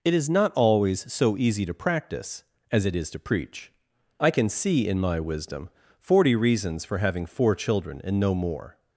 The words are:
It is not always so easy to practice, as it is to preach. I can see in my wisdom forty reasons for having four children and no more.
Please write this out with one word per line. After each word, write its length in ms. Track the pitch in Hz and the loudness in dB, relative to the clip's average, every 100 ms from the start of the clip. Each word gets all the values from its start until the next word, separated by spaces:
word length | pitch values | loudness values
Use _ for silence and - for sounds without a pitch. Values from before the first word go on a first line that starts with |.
It 120 | 170 | 2
is 160 | 170 147 | 0 2
not 200 | 185 208 | 2 2
always 580 | - 113 107 101 95 - | 4 4 4 2 0 -6
so 240 | - 120 104 | 0 0 2
easy 260 | 120 104 | 0 0
to 120 | 87 | -4
practice, 680 | 87 180 170 - 71 - - _ _ _ | -4 -2 -2 -4 -10 -10 -16 _ _ _
as 140 | 113 | 0
it 100 | 98 | 0
is 160 | 87 78 | -2 -6
to 80 | - | -10
preach. 540 | - 101 65 - - _ _ _ _ _ | -4 -4 -4 -14 -20 _ _ _ _ _
I 100 | 151 | 0
can 180 | 143 107 | 2 0
see 400 | - 202 160 107 | -2 0 0 0
in 120 | 95 | 0
my 200 | 92 82 | 0 -2
wisdom 500 | 80 78 76 71 85 _ _ _ | -4 -6 -8 -12 -12 _ _ _
forty 360 | - 190 156 | 2 4 4
reasons 500 | 113 117 113 95 80 | 4 2 2 -2 -6
for 140 | - 95 | -6 -2
having 260 | 101 87 | -2 -2
four 300 | 82 - 120 | -6 0 0
children 440 | 101 - 104 76 73 | 2 0 -2 -4 -10
and 160 | 90 101 | -2 0
no 160 | 101 | 2
more. 420 | 92 87 73 50 _ _ | 0 -2 -6 -10 _ _